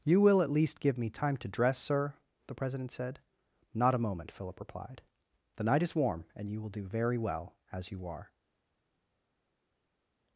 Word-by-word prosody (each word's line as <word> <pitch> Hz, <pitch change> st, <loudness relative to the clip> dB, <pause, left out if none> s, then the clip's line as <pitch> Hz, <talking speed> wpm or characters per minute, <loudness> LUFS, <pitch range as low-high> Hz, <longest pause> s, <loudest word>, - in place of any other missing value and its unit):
"You 170 Hz, +5 st, +6 dB
will 200 Hz, -2 st, +8 dB
at 160 Hz, -, +1 dB
least 150 Hz, +1 st, +2 dB
give 140 Hz, -3 st, +2 dB
me 115 Hz, -3 st, -3 dB
time 145 Hz, +2 st, -1 dB
to 120 Hz, -, -9 dB
dress, 125 Hz, +6 st, +2 dB
sir?" 145 Hz, +1 st, +1 dB, 0.3 s
the 135 Hz, -, -9 dB
president 130 Hz, 0 st, -4 dB
said. 125 Hz, +2 st, -4 dB, 0.5 s
"Not 125 Hz, +3 st, +4 dB
a 125 Hz, -, +2 dB
moment," 100 Hz, -8 st, -4 dB
Philip 95 Hz, -2 st, -11 dB
replied. -, -, -12 dB, 0.5 s
"The 110 Hz, -, -4 dB
night 140 Hz, +8 st, +4 dB
is 170 Hz, -1 st, -1 dB
warm, 120 Hz, -, +1 dB
and 105 Hz, 0 st, -8 dB
you 110 Hz, +1 st, -5 dB
will 110 Hz, -, -7 dB
do 100 Hz, -1 st, -8 dB
very 115 Hz, +4 st, 0 dB
well, 85 Hz, -7 st, -5 dB
as 95 Hz, +2 st, -7 dB
you 95 Hz, -2 st, -9 dB
are. 85 Hz, -3 st, -10 dB
120 Hz, 180 wpm, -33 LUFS, 100-140 Hz, 0.5 s, will